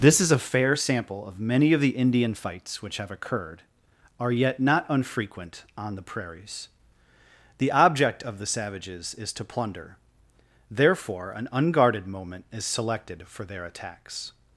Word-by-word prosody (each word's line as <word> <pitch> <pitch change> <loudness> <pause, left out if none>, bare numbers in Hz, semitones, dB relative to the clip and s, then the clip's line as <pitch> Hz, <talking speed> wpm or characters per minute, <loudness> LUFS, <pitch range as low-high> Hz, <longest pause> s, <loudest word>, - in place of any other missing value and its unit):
This 150 +3 +10
is 180 -4 +4
a 150 - +6
fair 130 +3 +3
sample 115 -8 -2
of 95 0 -15
many 130 +8 +4
of 160 - +5
the 140 -2 +4
Indian 125 -2 +2
fights 95 -4 -8
which - - -7
have - - -8
occurred, - - -7 0.6
are 120 0 -1
yet 130 +2 +1
not 150 +6 +4
unfrequent, 120 - -4
on 105 -1 -8
the 95 - -13
prairies; 95 0 -10 0.9
the 135 +2 +1
object 150 -5 +5
of 120 -6 -9
the 105 - -9
savages 95 -6 -5
is 105 -5 -5
to - - -9
plunder; - - -7 0.7
therefore, 90 +1 +2
an 110 +6 -8
unguarded 125 - +4
moment 95 -1 -12
is 110 -2 -8
selected 110 -7 -3
for 100 +3 -12
their 95 -3 -10
attacks. 85 - -11
110 Hz, 155 wpm, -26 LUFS, 95-130 Hz, 0.9 s, This